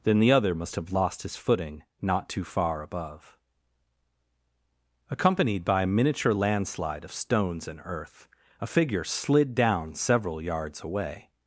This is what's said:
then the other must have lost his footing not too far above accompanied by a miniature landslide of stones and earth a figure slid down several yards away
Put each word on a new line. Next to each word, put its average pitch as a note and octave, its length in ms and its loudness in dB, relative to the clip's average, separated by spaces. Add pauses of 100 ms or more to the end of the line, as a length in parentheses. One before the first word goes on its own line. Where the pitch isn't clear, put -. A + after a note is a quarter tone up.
then G#2+ 160 4
the A2+ 120 6
other G2+ 240 4
must E2 200 -6
have F2 160 -6
lost F#2+ 320 0
his - 120 -8
footing D#2+ 480 -2 (180)
not F#2 280 0
too F#2 140 -4
far E2 380 -2
above D#2 560 -10 (1700)
accompanied C3 560 2
by F#2+ 180 4
a F#2+ 40 2
miniature A#2+ 460 2
landslide G2 720 -2
of D#2 80 -14
stones F#2 540 -2
and D#2 180 -12
earth E2 440 -10 (320)
a A2+ 60 -6
figure A#2 400 0
slid C#3 520 0
down F2 400 0
several G#2 460 0
yards D#2+ 420 -6
away E2 460 -6 (160)